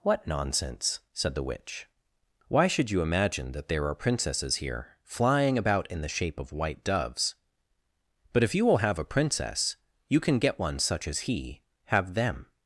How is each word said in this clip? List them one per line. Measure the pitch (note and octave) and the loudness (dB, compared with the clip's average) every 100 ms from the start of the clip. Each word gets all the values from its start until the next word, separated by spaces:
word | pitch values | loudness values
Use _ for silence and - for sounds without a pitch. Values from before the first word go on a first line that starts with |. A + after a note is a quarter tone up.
'What | G3+ G#3 | 2 0
nonsense!' | - D2 C#2 C2+ C2 A#1 - - _ | 0 -2 0 -2 -4 -4 -4 -4 _
said | - - | -4 -2
the | C#2 | -2
witch. | C2 B1 - - - _ _ _ _ _ _ | -4 -6 -8 -14 -14 _ _ _ _ _ _
'Why | C3+ F#3 | 2 4
should | - B2 | 2 2
you | F#2+ | 2
imagine | D#2+ F2 G2+ - C2 | 2 2 2 0 -6
that | C2+ - | -8 -2
there | D#2 D2 | 0 0
are | |
princesses | D2 A#2+ B2 D2+ - C2+ - | 0 -2 0 -2 -2 -4 -4
here | C2+ A#1+ - _ | -4 -6 -10 _
flying | _ - A#2+ C#3+ C#3 B2+ | _ 0 2 4 4 2
about | G#2 G2+ - | 4 2 0
in | E2+ | -4
the | D2+ | -4
shape | - F2 - | -2 -4 -4
of | D2 | -8
white | D2+ D#2+ C2+ | -4 -4 -2
doves? | - F#2+ B1 - - - _ _ _ _ _ _ _ _ _ | 0 0 0 -4 -6 -6 _ _ _ _ _ _ _ _ _
But | A#2+ | 2
if | A2+ | 2
you | F#3 | 4
will | A#3 C#3 | 4 4
have | G#2+ E2+ | 2 0
a | |
princess, | D#2 C3+ D3 - B1 - - - _ _ _ | 0 0 0 -2 -4 -4 -4 -6 _ _ _
you | D3 | 2
can | - B2+ | 4 2
get | C3+ - | 2 0
one | E2 C#2 | -4 -2
such | - E2+ - | -2 -2 -2
as | D2 | -6
he | - G2+ - - _ _ - | -4 -4 -6 -12 _ _ 0
have | G#2+ F#2 | 0 0
them. | F2+ A#2+ - - _ | -2 -2 -4 -12 _